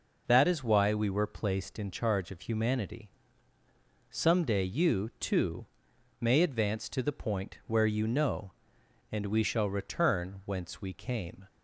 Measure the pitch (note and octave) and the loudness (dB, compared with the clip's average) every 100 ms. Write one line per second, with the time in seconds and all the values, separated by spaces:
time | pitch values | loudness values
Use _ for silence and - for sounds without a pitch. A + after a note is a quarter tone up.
0 | _ _ - B2 D#3 E3 B2 G#2 G2+ G#2+ | _ _ 4 4 4 0 2 4 4 2
1 | G#2 G2 G#2 - G#2+ F#2+ - - G2+ - | 0 0 -2 -2 -2 -2 -4 -6 -6 -2
2 | A#2 G2+ F2+ F2 - A2 A2+ C3 F#2+ - | 0 0 -2 -10 -4 -2 0 0 -4 -8
3 | G#2 _ _ _ _ _ _ _ _ _ | -14 _ _ _ _ _ _ _ _ _
4 | _ - D#3+ F3+ C#3 G2+ F#2 A2 F3 G2 | _ -2 2 2 2 0 0 0 2 2
5 | G#2+ _ - F#3+ F#2+ F2+ G2+ _ _ _ | -2 _ 0 0 0 -4 -12 _ _ _
6 | _ _ A#2 C3+ E3+ A#2 G#2 G#2+ - - | _ _ 2 4 2 0 0 -2 -4 -2
7 | B2+ - A2+ F#2+ G2 - - A2 A2 G#2+ | -4 -4 -4 -2 -4 -12 -2 2 4 2
8 | A2 C3 C#3+ E2+ F#2+ _ _ _ _ _ | 0 2 0 -2 -8 _ _ _ _ _
9 | _ G#2+ G2+ A2 G#2+ A#2 G#2 G2 - - | _ -4 0 0 2 0 0 -2 -4 -2
10 | E3 F#2+ F2+ G2 F#2+ F#2+ E2+ - F#2+ F2+ | 0 0 -4 -8 -4 -4 -4 -8 -8 -6
11 | - B2 F2 - G2 _ | -6 -4 -6 -10 -20 _